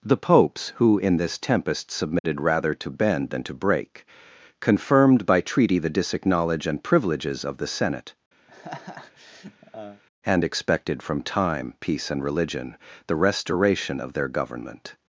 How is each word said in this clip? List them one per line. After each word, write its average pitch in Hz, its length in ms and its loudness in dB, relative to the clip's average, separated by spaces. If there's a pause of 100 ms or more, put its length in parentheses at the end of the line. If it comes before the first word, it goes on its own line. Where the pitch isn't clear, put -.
The 110 140 2
popes, - 600 4
who 110 200 4
in 95 200 2
this 85 200 -2
tempest - 540 -2
submitted 78 500 -2
rather 80 320 0
to - 160 -8
bend 73 400 -2
than 65 140 -6
to - 100 -10
break, 69 540 -4 (520)
confirmed 127 680 4
by 92 140 4
treaty 98 360 2
the 80 140 -2
disacknowledge 85 760 0
and 76 180 -4
privileges 78 640 0
of 69 120 -6
the 71 100 -6
senate, 71 480 -4 (2000)
and 92 180 2
expected - 600 -2
from 73 180 -4
time, 76 600 -4
peace, - 280 -4
and 71 140 -4
religion, 71 540 -4 (300)
the 85 80 0
restoration 92 840 0
of 64 140 -10
their 71 160 -2
government. 62 680 -8 (200)